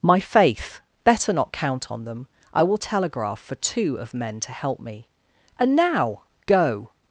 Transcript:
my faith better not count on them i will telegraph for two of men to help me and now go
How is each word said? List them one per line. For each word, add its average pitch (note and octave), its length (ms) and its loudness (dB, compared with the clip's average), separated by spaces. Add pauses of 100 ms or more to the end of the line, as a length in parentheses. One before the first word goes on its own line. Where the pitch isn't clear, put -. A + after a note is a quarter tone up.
my F3+ 160 6
faith - 640 2 (220)
better A#3 280 2
not D#3 200 0
count C3 400 -6
on A2+ 140 -10
them A#2 220 -12 (260)
i D#3+ 100 4
will G3 140 2
telegraph D3+ 640 -4
for - 160 -10
two E3 420 -2
of A2+ 160 -10
men A2+ 280 -6
to - 100 -10
help C3+ 280 -6
me A2 260 -14 (540)
and C4 160 2
now D4 460 0 (240)
go C3+ 460 2 (200)